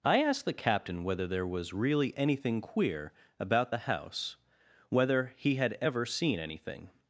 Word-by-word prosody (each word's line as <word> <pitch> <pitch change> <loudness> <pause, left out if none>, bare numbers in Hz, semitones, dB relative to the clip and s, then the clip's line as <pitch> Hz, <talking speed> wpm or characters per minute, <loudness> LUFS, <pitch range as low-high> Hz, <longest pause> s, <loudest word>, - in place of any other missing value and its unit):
"I - - +6
asked 280 -2 +1
the - - 0
captain 85 -2 0
whether 95 0 -2
there 90 0 -2
was 90 -1 -5
really 135 +6 +2
anything 140 -5 +1
queer 75 -7 -2 0.3
about 115 +6 +2
the 120 - -2
house; - - -4 0.5
whether 130 0 +3
he 140 +2 +2
had 125 -5 0
ever 120 -7 +1
seen 135 - +1
anything. 80 0 -9
120 Hz, 160 wpm, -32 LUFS, 90-135 Hz, 0.5 s, I